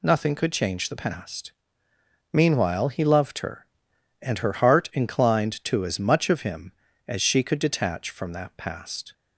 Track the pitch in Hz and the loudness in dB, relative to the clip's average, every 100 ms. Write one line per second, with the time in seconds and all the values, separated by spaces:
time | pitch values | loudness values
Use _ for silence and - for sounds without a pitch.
0 | 160 160 151 147 165 - 104 90 - 113 | 4 2 2 -2 -2 0 -2 -2 -6 -6
1 | - 85 - - - _ _ _ _ _ | -6 -6 -12 -16 -16 _ _ _ _ _
2 | _ _ _ 139 165 139 90 90 131 - | _ _ _ 4 4 4 2 2 -2 0
3 | 151 151 135 - - - _ _ _ _ | 4 4 4 -6 -8 -10 _ _ _ _
4 | _ _ 131 120 107 - 123 156 - 139 | _ _ -6 -2 -2 4 6 6 2 -4
5 | 120 - 120 110 107 - - 113 90 85 | -2 2 4 4 0 -4 -2 -2 -2 -4
6 | 101 151 - 165 104 80 90 _ _ _ | 0 0 0 -2 -2 -8 -14 _ _ _
7 | - 95 - 135 127 147 156 - 92 85 | -8 -4 0 0 0 -2 -2 -2 -4 -4
8 | - - 90 85 90 - - 85 - - | -10 -10 -10 -8 -12 -10 -10 -10 -12 -14
9 | - _ _ | -16 _ _